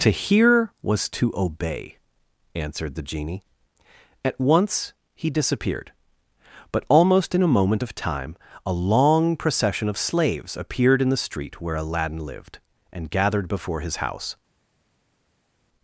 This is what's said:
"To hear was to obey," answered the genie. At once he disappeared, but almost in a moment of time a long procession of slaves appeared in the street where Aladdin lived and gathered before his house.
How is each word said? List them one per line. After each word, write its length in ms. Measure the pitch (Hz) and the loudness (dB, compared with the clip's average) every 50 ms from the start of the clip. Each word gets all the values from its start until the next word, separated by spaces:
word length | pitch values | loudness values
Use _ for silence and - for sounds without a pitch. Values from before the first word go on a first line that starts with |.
"To 80 | - 233 | 4 2
hear 640 | 190 - - - 202 214 226 240 240 233 233 - _ _ | 2 2 0 2 4 6 6 6 6 4 2 -2 _ _
was 280 | - - 107 98 - - | -2 -2 0 0 -2 -6
to 220 | - - 123 117 - | -2 -2 -2 -2 0
obey," 640 | 92 95 87 78 - 85 82 73 58 - - - _ _ _ _ _ _ _ _ _ _ _ _ | 0 -2 -2 -2 -4 -6 -6 -4 -6 -10 -14 -20 _ _ _ _ _ _ _ _ _ _ _ _
answered 400 | 82 78 76 - - 80 76 69 | -6 -6 -6 -6 -6 -6 -6 -6
the 80 | 82 76 | -8 -8
genie. 400 | - - 78 73 78 87 98 _ _ _ _ _ _ _ _ _ _ - - _ _ _ _ - | -6 -6 -6 -4 -6 -6 -8 _ _ _ _ _ _ _ _ _ _ -20 -20 _ _ _ _ -4
At 140 | 131 - - | -4 -2 0
once 540 | 131 135 156 175 202 208 - - - - _ _ _ _ _ | 2 4 4 4 4 2 -2 -6 -6 -8 _ _ _ _ _
he 160 | _ - 160 | _ -6 -2
disappeared, 640 | 139 156 147 - 147 - - 101 76 57 - - _ _ _ _ _ _ _ _ _ _ _ - - - - _ | 0 0 0 0 -2 -2 -2 -4 -4 -4 -8 -14 _ _ _ _ _ _ _ _ _ _ _ -20 -20 -20 -14 _
but 120 | - 110 - _ | -4 -4 2 _
almost 460 | 135 156 175 185 185 190 180 - - | 6 6 6 6 4 2 2 2 0
in 80 | 180 185 | 2 4
a 140 | 170 131 | 4 4
moment 260 | 101 95 95 110 104 | 4 4 4 2 0
of 160 | 123 113 - | -2 -6 -8
time 400 | - - 90 73 69 65 76 87 _ _ - - - _ | -6 -4 -4 -4 -4 -6 -8 -12 _ _ -20 -20 -10 _
a 60 | 95 | -4
long 640 | 90 87 87 95 107 120 139 151 156 160 165 170 170 | -2 0 2 2 4 4 4 4 4 4 2 0 -2
procession 540 | - - 156 - - - 104 - - 113 104 | -2 -2 -2 -2 0 0 0 0 -2 -4 -4
of 80 | 101 | -2
slaves 580 | - - - - 170 165 123 85 69 - - - | -4 -4 -2 0 0 0 0 -2 -4 -8 -10 -10
appeared 460 | - 87 _ - - 123 127 135 127 | -10 -10 _ -2 2 4 4 4 4
in 80 | 135 131 | 4 0
the 140 | 131 127 - | 0 -2 -4
street 380 | - - - 71 71 - - | -6 -6 -8 -8 -10 -10 -8
where 140 | 87 85 80 | -6 -4 -4
Aladdin 500 | 78 78 78 82 82 80 78 78 80 76 | -4 -4 -4 -2 -2 -2 -4 -4 -6 -8
lived 340 | 71 62 50 - - - - _ _ _ _ _ _ - | -8 -10 -12 -16 -20 -20 -20 _ _ _ _ _ _ -10
and 180 | 87 80 76 | -10 -8 -4
gathered 380 | - 95 95 104 98 104 95 85 | 0 0 0 2 2 0 -2 -2
before 320 | 104 90 - 92 82 78 | -6 -6 -4 -6 -6 -4
his 160 | 76 85 - | -4 -6 -6
house. 400 | - - 57 - - - - - _ _ _ _ _ _ _ _ _ _ _ _ _ _ _ _ _ _ _ _ _ _ _ _ _ _ _ _ _ | -4 -6 -6 -6 -8 -12 -12 -12 _ _ _ _ _ _ _ _ _ _ _ _ _ _ _ _ _ _ _ _ _ _ _ _ _ _ _ _ _